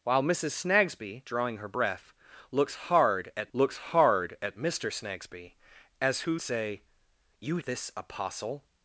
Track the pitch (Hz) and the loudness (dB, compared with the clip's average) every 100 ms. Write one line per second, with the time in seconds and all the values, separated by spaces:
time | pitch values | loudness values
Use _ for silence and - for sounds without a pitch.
0 | - 131 143 175 151 - 175 202 190 - | 4 2 4 0 -2 -4 2 4 4 -2
1 | 104 117 - 120 120 107 104 113 110 92 | -10 -12 -4 -2 -2 -4 -6 0 0 0
2 | - _ - - - 131 143 - - 175 | -12 _ -20 -20 -4 0 0 -2 4 6
3 | 123 95 90 - 107 123 135 - - 165 | 6 2 -4 -8 -6 2 2 0 2 6
4 | 143 98 90 - 101 98 160 - 110 - | 6 6 0 -6 -8 -4 -4 -4 -6 -6
5 | 104 95 - 87 110 _ - - - _ | -8 -10 -10 -14 -16 _ -20 -20 -20 _
6 | 135 127 - 165 - 120 107 101 _ _ | -2 -2 -4 -4 -2 -4 -4 -6 _ _
7 | _ _ _ _ 117 170 - 123 - - | _ _ _ _ -6 -4 -4 -6 -6 -10
8 | - - 95 - 107 143 _ _ | -12 -6 -6 -4 -8 -8 _ _